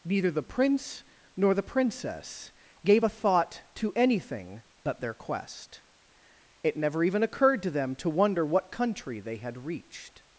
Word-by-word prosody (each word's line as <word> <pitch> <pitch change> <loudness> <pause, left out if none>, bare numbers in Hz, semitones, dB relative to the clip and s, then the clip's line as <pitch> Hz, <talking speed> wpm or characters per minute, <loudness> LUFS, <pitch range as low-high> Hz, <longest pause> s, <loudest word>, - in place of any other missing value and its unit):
Neither 185 +1 +1
the 155 -2 -2
Prince 275 +2 0 0.3
nor 195 0 +5
the 200 0 -1
Princess 260 -4 -3 0.3
gave 215 +2 +7
a 220 - +4
thought 200 -6 +1
to 215 -2 -2
anything 120 - 0 0.2
but - - -3
their - - -5
quest. - - -9 0.8
It - - +1
never 155 +2 0
even 205 +5 +3
occurred 265 0 +4
to 185 - 0
them 135 -4 -2
to 165 +6 -2
wonder 180 -1 +3
what 185 +4 +1
country 210 - -3
they 115 +2 -8
had 125 +3 -10
reached. 170 +1 -10
185 Hz, 155 wpm, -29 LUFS, 150-220 Hz, 0.8 s, gave